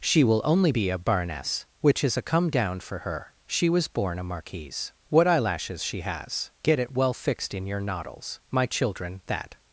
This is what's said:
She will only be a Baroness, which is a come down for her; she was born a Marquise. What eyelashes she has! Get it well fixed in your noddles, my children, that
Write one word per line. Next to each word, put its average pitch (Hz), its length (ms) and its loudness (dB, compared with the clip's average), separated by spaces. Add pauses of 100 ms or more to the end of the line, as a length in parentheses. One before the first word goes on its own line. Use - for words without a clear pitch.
She - 220 4
will 110 200 4
only 170 280 4
be 107 220 2
a 90 80 -2
Baroness, 87 680 -2 (140)
which 143 240 4
is 127 120 0
a 120 60 -2
come 170 280 0
down 95 280 0
for 90 200 -8
her; - 360 -6 (140)
she - 200 2
was 170 200 2
born 92 320 -2
a - 20 -6
Marquise. 85 720 -8 (160)
What 165 180 6
eyelashes 117 560 0
she 92 200 -6
has! - 500 -6 (100)
Get 156 160 4
it 127 160 -4
well 131 180 2
fixed - 400 -4
in 95 140 -4
your 101 140 -2
noddles, 92 580 -6 (100)
my 127 180 2
children, 95 600 -4
that - 300 -6 (160)